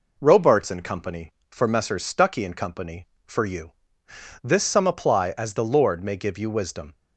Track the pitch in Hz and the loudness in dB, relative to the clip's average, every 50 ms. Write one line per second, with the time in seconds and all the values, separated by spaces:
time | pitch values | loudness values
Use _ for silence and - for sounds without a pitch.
0 | _ _ _ _ 131 143 180 208 165 151 113 101 - - 98 87 85 - 95 90 | _ _ _ _ 6 6 6 8 8 6 6 6 2 -2 -8 -8 -6 -8 -10 -8
1 | - 92 87 85 82 - _ _ _ _ - - 127 110 113 113 107 - 110 87 | -8 -10 -10 -10 -12 -14 _ _ _ _ -4 -2 0 0 2 0 -2 -2 -6 -6
2 | - - - - 180 190 - - 101 90 87 - - 90 85 - 92 85 82 87 | -6 -6 2 2 2 2 2 -6 -6 -6 -6 -8 -8 -8 -8 -10 -12 -10 -12 -14
3 | 87 _ _ _ _ _ - - 110 98 92 85 78 80 _ _ _ _ _ _ | -16 _ _ _ _ _ -2 -2 -2 -2 -4 -8 -10 -12 _ _ _ _ _ _
4 | _ _ - - - - - - - 123 156 208 - - - 202 190 185 170 - | _ _ -20 -20 -20 -20 -20 -16 -2 0 0 0 0 0 0 2 2 2 -2 0
5 | - 151 117 98 90 90 - - 110 107 98 - 113 110 131 151 139 104 87 85 | 0 2 2 2 0 -2 -4 -6 -8 -6 -4 -4 -2 2 4 4 4 4 0 -2
6 | 95 104 101 95 - 104 87 95 107 110 107 110 98 85 - 87 78 78 _ _ | -4 -6 -6 -4 -6 -6 -6 -4 -6 -4 -4 -4 -6 -6 -10 -12 -14 -14 _ _
7 | _ _ _ | _ _ _